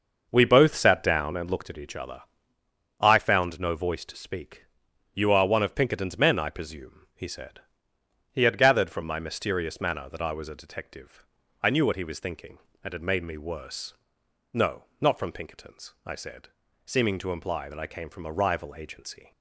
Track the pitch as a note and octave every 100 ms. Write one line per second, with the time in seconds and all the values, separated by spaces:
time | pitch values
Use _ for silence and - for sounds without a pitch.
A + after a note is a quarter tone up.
0 | _ _ _ A#2+ A#2+ B2+ D#3 - G#2+ F#2
1 | F#2 D#2+ D2 F2 F2 F#2 - D#2 C#2+ -
2 | C2 B1+ - _ _ _ _ _ _ _
3 | G#2+ G#2+ - G2 F2 D#2+ F2 E2 F2+ E2
4 | - - - F#2 - - _ _ _ _
5 | _ - G2+ G2 F#2+ A2 G2+ - C3 F2+
6 | F#2+ F#2+ D#3 G#2 D2+ - D2+ D2+ B1+ _
7 | _ _ F2 - C2 - _ _ _ _
8 | _ _ _ - A#2+ G2 C3 A#2+ F#2 -
9 | E2 D#2+ D#2+ - G#2 F#2 D#2+ - F#2 D#2
10 | C2+ D#2+ E2 D#2 D#2 D2 E2 - - C#2
11 | C2 - _ _ _ _ G#2 C#3+ C3 F#2+
12 | E2 D2+ F#2 E2 - - _ _ G2 E2+
13 | F2 F#2+ E2+ D#2 D#2 D#2 C2+ - - _
14 | _ _ _ _ _ A#2+ F#2+ B1+ _ _
15 | D3 B2+ F#2 - E2+ - - - - _
16 | - D2+ - C2 - _ _ _ - C3
17 | A2+ F#2+ F#2+ E2+ F#2+ D#2+ C#2+ D2 D#2 -
18 | D#2+ - D#2 D#2+ G2 E2+ D#2 C#2+ D#2 -
19 | - - - _